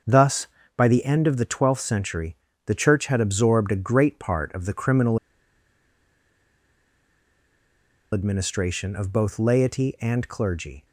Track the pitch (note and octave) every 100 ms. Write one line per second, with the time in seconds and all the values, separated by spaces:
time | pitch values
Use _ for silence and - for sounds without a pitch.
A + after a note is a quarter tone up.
0 | - C3 C3+ - - _ _ - B2 A#2+
1 | C3+ D3+ D#3 C3 A2+ - C3 C3 - G#2
2 | F#2+ E2+ E2 - _ _ - G#2 - D3
3 | - B2+ G#2 G2 A#2 A2+ G2+ G2 F#2+ B2
4 | D3 _ - E2 D2 - F2+ - - C3
5 | A#2+ A2+ _ _ _ _ _ _ _ _
6 | _ _ _ _ _ _ _ _ _ _
7 | _ _ _ _ _ _ _ _ _ _
8 | _ G#2+ G2+ G2 - - F2+ F2 F#2+ G2+
9 | F#2+ A2 G#2 - A2+ B2 B2+ - C3+ -
10 | A#2 A#2+ - - G#2 E2 D2 C2+ _